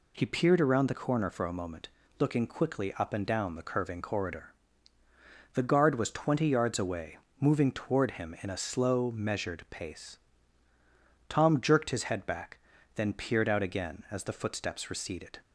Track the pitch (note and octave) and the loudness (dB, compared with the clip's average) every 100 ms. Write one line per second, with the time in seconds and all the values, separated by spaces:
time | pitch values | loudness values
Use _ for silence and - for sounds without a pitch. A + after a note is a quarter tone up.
0 | _ - A#2+ - E3+ F3 C#3 C3 C3 B2 | _ -4 -4 2 4 6 6 4 2 0
1 | - B2 F#2+ - F2 F2+ F2 E2 - _ | 0 0 0 -2 -4 -2 -8 -10 -16 _
2 | _ _ C#3 B2 A2+ - D#3+ - G2 - | _ _ 0 0 -2 0 -2 0 -6 -2
3 | G2+ G#2+ G2+ A2 F#2+ E2 - G#2 F2+ F2 | -2 -2 0 0 -2 -6 -4 -2 -2 -6
4 | - G#2+ F#2 D#2+ - _ _ _ _ _ | -4 -2 -2 -6 -14 _ _ _ _ _
5 | _ _ - - - - B2+ C#3+ D#3 B2+ | _ _ -20 -20 -6 -4 2 6 6 4
6 | G#2 - - D3 D#3 B2+ A#2 - F#2 F2 | -2 -2 -2 0 2 2 2 0 -2 -4
7 | D#2+ - _ _ C#3+ D3+ C3+ - - C3 | -8 -16 _ _ 2 4 2 0 0 2
8 | B2+ - E2 E2+ G2 F2+ - - B2+ B2+ | 2 -2 -10 -8 -8 -6 -4 0 2 2
9 | B2 A2+ G#2 G2+ - E2+ - - D#2+ - | 0 -2 -2 -2 -4 -8 -12 -10 -10 -10
10 | - - _ _ _ _ _ _ _ _ | -18 -20 _ _ _ _ _ _ _ _
11 | _ _ _ - D#3+ D3 - D3+ - B2 | _ _ _ 4 6 6 6 4 4 -6
12 | - A2 - E2+ - - _ - _ - | -4 -4 -4 -6 -8 -18 _ -20 _ -2
13 | G#2 - - A2+ A2 G#2 F#2+ F#2+ E2+ - | -2 -2 0 2 2 2 0 -2 -6 -8
14 | - G2+ - - A2 - - - - F#2 | -10 -8 -8 -4 -6 -4 -6 -6 -8 -8
15 | - F2+ - - _ | -8 -10 -10 -18 _